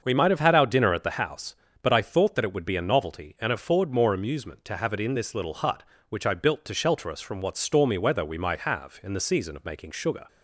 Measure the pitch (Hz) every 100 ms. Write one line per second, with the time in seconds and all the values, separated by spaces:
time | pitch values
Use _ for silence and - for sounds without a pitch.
0 | 127 127 185 170 160 160 139 131 110 85
1 | - - 80 71 - _ _ _ 123 117
2 | - 165 202 - 107 95 85 90 87 135
3 | 85 - 76 _ 113 117 - 175 180 123
4 | 117 95 104 143 113 - - 95 110 101
5 | 110 131 110 113 82 - 147 - - _
6 | _ 107 107 92 151 147 - 101 160 165
7 | 85 76 - 101 92 - - 151 139 95
8 | 110 143 76 80 87 82 156 101 67 -
9 | 95 98 - 180 82 73 - 78 82 -
10 | 165 98 - _